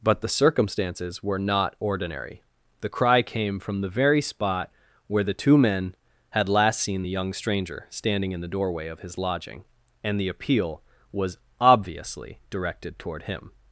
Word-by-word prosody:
But - - +3
the - - -3
circumstances 90 -3 +1
were 100 -1 -2
not 100 -1 +1
ordinary; 90 -6 -5 0.4
the - - -4
cry 125 0 +5
came 105 -4 -3
from 100 +1 -5
the 95 - -3
very 140 +8 +4
spot 95 -8 -3 0.4
where 105 0 +1
the 100 0 -1
two 145 +9 +6
men 95 -7 +3 0.3
had 105 -3 +1
last 105 +2 +4
seen 95 -2 -1
the 90 - -5
young 95 0 -3
stranger 100 -4 -3
standing 100 -4 -1
in 85 -2 -7
the 85 - -7
doorway 90 -4 -3
of 80 - -10
his 90 -2 -12
lodging 90 -3 -5 0.4
and 105 -1 -1
the 95 - -1
appeal 90 - -1 0.3
was 95 -2 -3 0.2
obviously 105 -10 +4
directed - - -6
toward - - -9
him. - - -8
100 Hz, 165 wpm, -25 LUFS, 90-105 Hz, 0.4 s, two